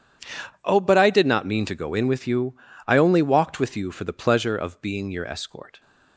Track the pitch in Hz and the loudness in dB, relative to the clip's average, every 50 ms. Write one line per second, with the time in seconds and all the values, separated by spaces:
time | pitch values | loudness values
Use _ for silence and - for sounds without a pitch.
0 | _ _ _ _ - - - - - - _ _ - - 190 202 190 185 190 190 | _ _ _ _ -18 -16 -14 -14 -14 -16 _ _ -2 2 2 2 4 4 4 6
1 | 196 208 196 208 175 135 120 107 - 92 107 110 104 - 98 80 82 76 82 107 | 6 6 4 4 4 4 2 2 0 0 -2 -2 -2 -4 -6 -6 -6 -4 -2 -2
2 | 120 131 131 127 - 123 120 123 123 131 127 _ - - - - - - 120 139 | 0 0 -2 -2 -2 -4 -2 -2 -2 -4 -8 _ -20 -20 -20 -14 -2 2 4 4
3 | 156 175 180 170 156 139 135 151 165 - - - 135 - - 107 95 92 85 - | 4 4 4 2 2 4 2 2 2 0 -4 -6 -6 -4 -4 -8 -8 -8 -8 -8
4 | 98 90 - - - 120 117 117 110 117 107 - 82 87 90 _ - 101 101 101 | -10 -10 -10 -2 2 2 2 2 0 -2 -4 -4 -6 -8 -10 _ -8 -6 -6 -6
5 | 98 98 92 87 85 58 71 - - - - - - - - - _ _ _ _ | -6 -6 -6 -8 -8 -8 -10 -10 -12 -14 -16 -20 -20 -20 -20 -20 _ _ _ _
6 | _ _ _ | _ _ _